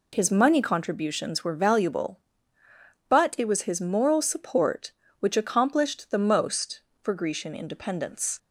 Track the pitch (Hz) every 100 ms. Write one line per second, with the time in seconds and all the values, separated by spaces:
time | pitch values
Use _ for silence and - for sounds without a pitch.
0 | _ - 180 196 254 320 - 170 170 165
1 | 156 - 156 160 170 156 196 226 175 -
2 | - 190 _ _ _ _ _ - - _
3 | _ 269 349 - 226 202 - 170 180 196
4 | 277 311 302 320 - - 156 - - _
5 | _ _ 202 220 214 240 262 294 294 -
6 | - 202 208 196 - - - - _ _
7 | - 180 165 147 160 156 165 156 - 180
8 | 139 - - - _